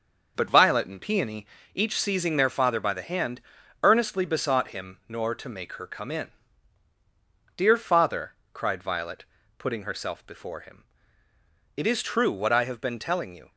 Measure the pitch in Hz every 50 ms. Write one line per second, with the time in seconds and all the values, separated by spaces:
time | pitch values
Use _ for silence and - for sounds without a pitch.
0 | _ _ _ _ _ _ _ - - - - 151 185 180 139 120 - - 98 95
1 | - - 214 202 135 110 107 107 101 _ - - - _ _ - 214 214 - -
2 | - 202 196 185 165 170 156 147 135 131 - - 131 123 117 110 101 104 98 92
3 | - - 175 185 156 120 123 120 _ - - - - - _ _ - 190 220 233
4 | 226 - - 185 185 151 160 147 - 151 135 127 - - - 98 95 92 95 _
5 | _ - 113 117 113 113 117 - - 135 110 95 90 - - - 92 - - -
6 | 107 120 156 160 127 - _ _ _ _ _ _ _ _ _ _ _ _ _ _
7 | _ _ _ _ _ _ _ _ _ _ _ - 185 214 226 226 - - 175 170
8 | 165 - 104 85 76 - _ _ _ _ _ - - 107 95 92 - 95 90 85
9 | 82 85 92 _ - _ _ _ _ _ _ _ - 135 120 110 98 107 95 -
10 | - 95 87 - _ - - - - 92 85 78 - - - - _ _ _ _
11 | _ _ _ _ _ _ _ _ _ _ _ _ _ _ _ - 147 180 156 -
12 | - - - 233 247 196 113 95 101 107 120 120 120 127 123 110 - 123 120 113
13 | - 156 175 180 135 92 87 82 - - _